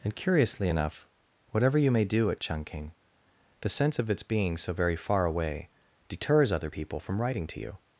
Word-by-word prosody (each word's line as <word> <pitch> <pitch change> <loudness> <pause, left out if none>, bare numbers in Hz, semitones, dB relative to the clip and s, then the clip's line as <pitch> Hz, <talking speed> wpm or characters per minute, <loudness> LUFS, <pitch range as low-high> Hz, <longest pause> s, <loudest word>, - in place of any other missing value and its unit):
And 105 0 -4
curiously 140 - +2
enough, 75 -3 -3 0.4
whatever 130 +7 +3
you 140 -2 +4
may 115 -3 +3
do 110 +2 +1
at - - -5
Chungking, 75 0 -7 0.7
the - - -2
sense 145 0 +4
of 115 -2 -1
its 105 - 0
being 100 -7 -1
so 85 +2 -1
very 85 -1 0
far 95 0 0
away 80 -3 -4 0.4
deters 150 -2 +3
other 80 -2 -2
people 75 0 -8
from 95 +3 -5
writing 120 -10 -2
to - - -9
you. - - -10
100 Hz, 190 wpm, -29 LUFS, 80-120 Hz, 0.7 s, you